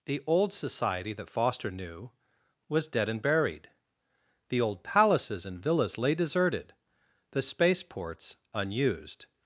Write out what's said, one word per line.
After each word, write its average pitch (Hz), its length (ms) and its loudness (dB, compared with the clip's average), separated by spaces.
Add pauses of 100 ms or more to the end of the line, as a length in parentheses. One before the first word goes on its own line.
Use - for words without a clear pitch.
The 139 200 -4
old 180 280 4
society 104 600 -2
that 92 160 -10
Foster 120 420 0
knew 92 400 -10 (560)
was 156 200 0
dead 107 220 0
and 110 120 -2
buried. 135 480 0 (800)
The 123 120 2
old 104 220 -2
palaces 160 640 4
and 90 160 -10
villas 135 360 0
lay 135 180 2
deserted, 165 580 0 (580)
the 139 100 0
spaceports - 960 -2 (160)
unused. 98 760 -2 (180)